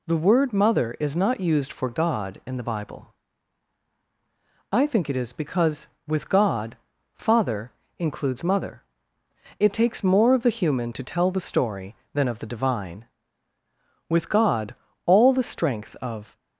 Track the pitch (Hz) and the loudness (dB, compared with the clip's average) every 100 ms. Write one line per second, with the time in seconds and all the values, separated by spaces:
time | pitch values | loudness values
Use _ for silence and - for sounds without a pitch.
0 | - 165 170 247 277 196 208 190 117 - | -2 0 4 2 2 2 2 2 -2 -2
1 | 143 151 202 254 180 151 135 - 123 117 | -4 0 0 0 0 0 -2 -6 -4 -2
2 | 170 120 95 95 - 127 117 110 104 - | -2 -2 -4 -8 -8 -6 -4 -4 -6 -12
3 | - _ _ _ _ _ _ _ _ _ | -18 _ _ _ _ _ _ _ _ _
4 | _ _ _ _ _ _ _ 220 294 214 | _ _ _ _ _ _ _ 0 2 0
5 | 147 127 123 - 147 185 165 151 - _ | 0 -2 -4 -6 -4 0 0 0 -12 _
6 | - 151 - 190 208 117 113 - _ _ | -4 -4 2 2 2 0 -4 -12 _ _
7 | _ _ - 226 147 104 117 _ _ _ | _ _ 2 2 2 -4 -6 _ _ _
8 | 165 - 139 123 170 196 104 - _ _ | -4 -2 -4 -2 0 -2 -2 -12 _ _
9 | _ _ _ _ - - 208 214 233 - | _ _ _ _ -20 0 0 2 0 2
10 | 190 190 233 254 240 - 165 131 120 117 | 2 4 4 4 2 0 0 0 -4 -6
11 | 123 175 180 185 - 160 120 98 95 - | -6 0 0 0 -2 -2 0 -4 -10 -16
12 | _ 143 131 110 113 113 131 117 95 90 | _ -2 -2 -4 -8 -2 -2 -2 -6 -10
13 | - _ _ _ _ _ _ _ _ _ | -16 _ _ _ _ _ _ _ _ _
14 | _ 165 - 208 214 117 107 - _ _ | _ -2 2 2 2 0 -4 -12 _ _
15 | - 196 247 262 - - 156 110 - - | 2 6 6 2 -4 -2 -2 -2 -8 -10
16 | 123 110 110 _ _ | -8 -8 -12 _ _